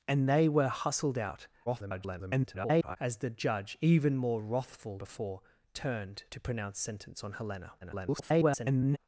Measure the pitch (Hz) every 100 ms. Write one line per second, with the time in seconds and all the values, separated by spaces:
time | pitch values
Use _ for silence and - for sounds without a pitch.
0 | - 139 135 147 160 147 135 - 147 -
1 | 147 123 101 - - _ 117 123 101 95
2 | 98 90 92 131 127 92 113 160 - -
3 | 127 117 127 113 135 107 101 - 160 165
4 | 143 135 123 113 107 123 127 - 113 98
5 | 98 - 107 92 _ _ _ - 143 117
6 | 98 101 - - - 117 101 98 - 104
7 | - - 104 101 107 98 90 - 90 98
8 | 92 143 - 160 160 139 123 135 131 143